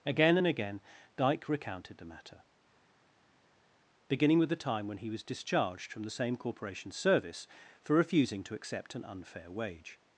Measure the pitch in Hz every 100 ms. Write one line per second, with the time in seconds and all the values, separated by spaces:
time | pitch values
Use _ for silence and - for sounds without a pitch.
0 | 143 139 160 175 180 131 101 101 - -
1 | - - 131 156 - 147 - 92 - -
2 | 82 80 - - _ _ _ _ _ _
3 | _ _ _ _ _ _ _ _ _ _
4 | _ 127 147 165 160 165 139 110 104 104
5 | 113 107 - 123 - 175 101 90 - 107
6 | 107 - 120 123 127 - 104 92 98 -
7 | 190 165 87 - - - - _ - 156
8 | 165 170 123 98 92 107 - 101 - 123
9 | 110 95 85 95 85 95 110 85 78 -
10 | _